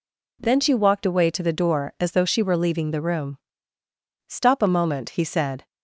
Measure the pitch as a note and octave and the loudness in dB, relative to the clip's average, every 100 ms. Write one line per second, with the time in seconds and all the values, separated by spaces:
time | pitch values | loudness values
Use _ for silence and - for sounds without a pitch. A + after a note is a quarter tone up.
0 | _ _ _ _ A3+ C4+ C#4 B3 G3+ G3+ | _ _ _ _ 0 2 2 2 2 2
1 | F#3+ F3+ E3 - E3+ D#3+ F3 D3+ C#3 _ | 0 2 0 0 -4 0 0 0 -4 _
2 | F3 F#3 F3+ - F#3+ E3+ F3 E3 D#3 D3+ | -2 0 0 0 0 0 0 -2 -2 -2
3 | E3 E3+ C#3 C#3 _ _ _ _ _ _ | -2 -4 -4 -10 _ _ _ _ _ _
4 | _ _ _ - B3 C4+ G3 F3 E3+ C#3 | _ _ _ 0 0 2 2 2 0 -4
5 | A#2 - E3 E3 C#3 C3 _ _ | -6 -6 -2 -2 -4 -6 _ _